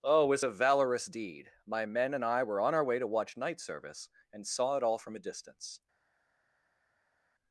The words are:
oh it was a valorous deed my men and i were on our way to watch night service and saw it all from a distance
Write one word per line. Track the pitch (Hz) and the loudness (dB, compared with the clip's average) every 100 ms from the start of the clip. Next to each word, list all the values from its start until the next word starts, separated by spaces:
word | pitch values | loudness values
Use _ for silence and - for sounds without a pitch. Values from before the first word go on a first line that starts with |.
oh | 135 156 | 4 4
it | 143 | 6
was | 135 | 4
a | 131 | 0
valorous | 98 131 139 131 123 - | 2 4 4 4 0 -4
deed | 113 101 73 - _ 104 | -8 -8 -10 -20 _ -6
my | 110 107 | -4 -2
men | 117 131 | 0 0
and | 143 | 0
i | 117 123 | 0 0
were | 120 101 | 0 2
on | 117 | 2
our | 160 135 | 2 2
way | 123 | 0
to | 117 | 2
watch | 110 104 - | 0 0 -6
night | 143 170 | -6 -6
service | - 76 73 76 - _ _ | -10 -10 -10 -16 -18 _ _
and | 104 101 | -14 -8
saw | - 127 139 | -2 0 2
it | |
all | 120 113 | 2 0
from | - 110 | -6 -10
a | 92 | -10
distance | - - _ - - _ _ _ _ _ _ _ _ _ _ _ _ _ _ _ _ _ | -12 -18 _ -16 -18 _ _ _ _ _ _ _ _ _ _ _ _ _ _ _ _ _